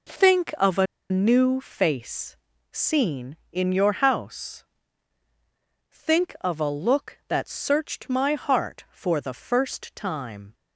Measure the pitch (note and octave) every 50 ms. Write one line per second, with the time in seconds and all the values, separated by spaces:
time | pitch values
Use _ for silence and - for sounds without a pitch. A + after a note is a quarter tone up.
0 | _ - - - G4 F#4 F#4 F#4 E4+ - - - G3 G3 E3+ F#3 F#3+ - _ _
1 | _ _ F#3+ F#3 G3 A3 A#3+ B3+ B3+ B3+ C4 C4 - - - - F#3+ D#3+ D3 B2
2 | A#2 - - - - - - _ _ _ _ _ _ _ - - - - D#4 D4+
3 | B3 F3 D3 B2+ B2 B2+ D#3 _ _ _ - F3+ F#3 F3+ F#3 F#3+ G3 G#3 F#3+ -
4 | C#4 C4+ A#3+ D3+ G2+ G#2 - - - - - - _ _ _ _ _ _ _ _
5 | _ _ _ _ _ _ _ _ _ _ _ _ _ _ _ _ _ _ _ _
6 | _ - D#4+ E4+ F4+ - - - - F#3 D#3+ D3+ D#3 D3 D3 D3 E3 A3+ C4 C#4+
7 | _ - - _ _ _ D#3+ C#3 - - - - - - C#4+ D#4 D4+ - - -
8 | - - B3+ B3+ C4+ C#4+ D4+ C#4 - - C#4 G3 A#2+ F2+ C#2+ - - _ _ _
9 | - F#3 E3+ D3 C3 C3+ B2 - - - A#3+ B3 C4+ - - - - - _ -
10 | - F#3+ E3 D3 C3 A#2 G#2+ G2+ G2+ G2+ - _ _ _ _